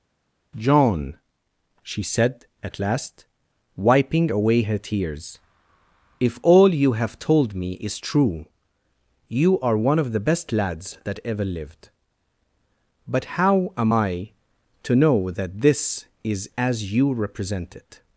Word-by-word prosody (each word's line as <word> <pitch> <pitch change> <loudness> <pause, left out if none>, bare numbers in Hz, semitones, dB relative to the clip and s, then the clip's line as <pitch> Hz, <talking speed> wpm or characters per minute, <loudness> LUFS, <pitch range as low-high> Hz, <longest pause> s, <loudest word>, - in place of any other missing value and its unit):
'John,' 115 - +2 0.7
she 105 - -7
said 120 +7 -1 0.2
at - - -11
last, - - -4 0.5
wiping 135 - +3
away 115 +1 +2
her 110 -2 -1
tears, 95 -7 -6 0.8
'if 120 -1 -1
all 185 +1 +8
you 140 -3 +3
have 115 0 -4
told 145 -10 +2
me 90 0 -5
is 105 +1 -7
true, 110 - 0 0.8
you 170 - +2
are 120 -4 +1
one 135 +8 +2
of 145 -7 -1
the 110 - -1
best 165 +9 -1
lads 95 -4 -3
that 100 - -7
ever 110 -4 -4
lived. 80 -4 -10 1.2
But 130 +6 -4
how 190 0 +3
am 115 -1 +2
I 105 -2 -1 0.5
to 120 - +2
know 130 -10 +4
that 95 +2 -7
this 145 +1 +2 0.2
is 105 -2 -4
as 120 -5 -2
you 135 +5 +2
represent 100 -5 -6
it?' - - -22
115 Hz, 130 wpm, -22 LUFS, 100-135 Hz, 1.2 s, all